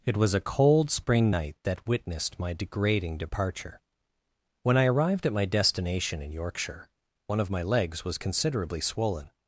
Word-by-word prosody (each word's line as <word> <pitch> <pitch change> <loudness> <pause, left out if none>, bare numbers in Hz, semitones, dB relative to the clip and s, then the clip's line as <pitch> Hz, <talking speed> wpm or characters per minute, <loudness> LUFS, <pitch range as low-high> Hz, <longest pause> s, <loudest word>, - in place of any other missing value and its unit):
It 120 -4 -1
was 105 -2 +3
a 100 - +2
cold 145 +2 +5
spring 115 -7 +3
night 80 -6 -2
that 90 -2 -3
witnessed 90 -9 -3
my 90 -1 -4
degrading 100 -2 -1
departure; 90 +3 -6 0.8
when 125 +1 +4
I 130 - +6
arrived 155 +9 +2
at - - 0
my 100 -1 +1
destination 90 -6 +1
in 70 - -11
Yorkshire 85 +2 -7 0.4
one 105 +1 -1
of 100 -2 -3
my 90 -3 -2
legs 90 -6 -1
was 90 -3 -3
considerably 95 - -1
swollen. 80 -2 -1
100 Hz, 165 wpm, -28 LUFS, 85-115 Hz, 0.8 s, I